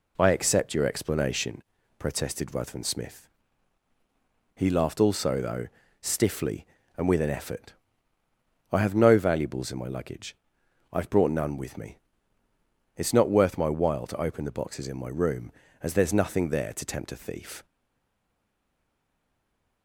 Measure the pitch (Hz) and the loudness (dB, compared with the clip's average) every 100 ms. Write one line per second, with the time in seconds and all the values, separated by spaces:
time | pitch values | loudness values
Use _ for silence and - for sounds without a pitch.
0 | _ - 95 82 - 101 - 80 71 - | _ 2 4 4 2 0 0 -2 -2 -2
1 | - 76 67 - 62 - _ _ _ _ | -4 -2 -2 -2 -6 -10 _ _ _ _
2 | 76 - 73 - 69 64 62 65 - - | -6 -4 -6 -6 -6 -6 -8 -8 -8 -8
3 | 58 - _ _ _ _ _ _ _ _ | -10 -14 _ _ _ _ _ _ _ _
4 | _ _ _ _ _ - 95 87 80 - | _ _ _ _ _ -2 2 2 0 4
5 | 107 95 73 65 60 62 60 _ _ _ | 2 2 -2 -2 -4 -6 -8 _ _ _
6 | - - 107 - 73 50 - _ _ - | -6 0 0 0 -4 -6 -14 _ _ -4
7 | 90 87 76 69 - - - _ _ _ | 2 2 0 -4 -8 -12 -12 _ _ _
8 | _ _ _ _ _ _ _ 92 104 101 | _ _ _ _ _ _ _ 0 2 6
9 | 117 110 90 80 71 65 65 65 62 65 | 8 8 4 0 -2 -4 -6 -8 -8 -8
10 | - - - - _ _ _ _ _ 87 | -10 -14 -16 -20 _ _ _ _ _ -6
11 | 87 104 80 80 73 71 64 - 53 - | 2 4 4 2 -2 -6 -10 -12 -14 -16
12 | _ _ _ _ _ _ _ _ _ - | _ _ _ _ _ _ _ _ _ -8
13 | - 117 104 101 92 - 80 78 82 71 | 4 4 6 6 4 2 -2 2 0 0
14 | 62 - 82 - 71 73 - - 67 65 | -6 -4 -4 -4 -8 -6 -8 -8 -10 -8
15 | 64 73 85 64 58 - _ _ 82 92 | -8 0 0 0 -10 -18 _ _ -2 2
16 | 90 104 90 95 85 73 55 - - 73 | 4 4 2 0 0 -2 -4 -8 -8 -8
17 | - 65 - 50 - - _ _ _ _ | -8 -12 -10 -12 -12 -18 _ _ _ _
18 | _ _ _ _ _ _ _ _ _ _ | _ _ _ _ _ _ _ _ _ _
19 | _ _ _ _ _ _ _ _ | _ _ _ _ _ _ _ _